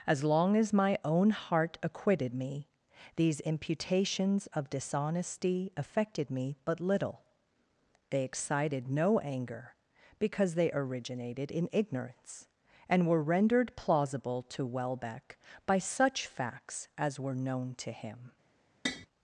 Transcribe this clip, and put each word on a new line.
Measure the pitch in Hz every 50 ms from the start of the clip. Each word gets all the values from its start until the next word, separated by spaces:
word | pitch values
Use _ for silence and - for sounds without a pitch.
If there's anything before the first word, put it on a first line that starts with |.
| -
As | - 160 131 143
long | 151 151 160 175 190 208
as | 220 226 208 214
my | 196 196 196 202 - -
own | 147 156 175 196 214
heart | 202 - - - 175 160 160 170 - - -
acquitted | 165 - - - 208 190 151 131 120 120
me, | 131 131 135 139 147 147 _ _ _ _ _ _ - - - _
these | - 165 165 151 143
imputations | - 165 160 151 - - 160 - - - 180 185 202 - - - 190 196 196 202 - - -
of | 156 139 -
dishonesty | - 135 - - - 143 143 151 165 180 175 - - - - 180 180 185 185 190 _
affected | - 143 - - 220 214 208 _ - - -
me | 131 131 127 135 147 _ _
but | - 165 -
little. | 170 185 196 190 151 101 - - _ _ _ _ _ _ _ _ _ _ _ _ _ _ _ _ _ _
They | - 139 131
excited | 127 - - - - 151 143 147 156 139 131 123 131
no | 135 147 160 196 226 202
anger, | - 143 135 127 127 113 117 - 127 - - _ _ _ _ _ - - -
because | _ 214 214 - - 202 185 160
they | 170 170 156 -
originated | 143 139 127 127 127 120 - 127 123 120 120 120 131 139 147
in | - 170 175 -
ignorance, | - 202 214 - 139 127 120 120 - _ _ - - - - _ _ _ _ _ _ - - -
and | 180 185 175
were | 165 170 160 147
rendered | 151 170 185 208 220 240 247 254 226 -
plausible | - - - 170 147 143 139 143 131 - 123 123 127 123 _
to | - - 139
Welbeck | 120 120 127 127 127 131 123 - 113 113 131 _ _ - _ _ - - - _
by | - 190
such | 190 - - - - 262 269 269 - -
facts | - - - 127 117 117 123 _ - - - - _ _
as | - 151 147 131 -
were | 131 135 131
known | 127 131 131 131 127 127 127 123
to | - - 123
him. | 113 - - 110 107 120 120 - _ _ _ _ _ _ _ _ _ _ _ - - - - _ _ _